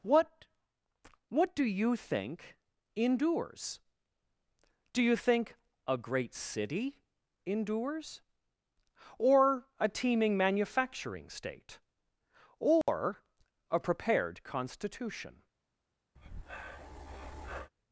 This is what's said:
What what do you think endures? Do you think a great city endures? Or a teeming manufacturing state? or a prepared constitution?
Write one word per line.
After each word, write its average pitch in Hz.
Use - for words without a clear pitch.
What 302
what 339
do 285
you 220
think 120
endures? 254
Do 240
you 233
think 233
a 135
great 127
city 156
endures? 220
Or 269
a 208
teeming 220
manufacturing 190
state? -
or 202
a 170
prepared 170
constitution? -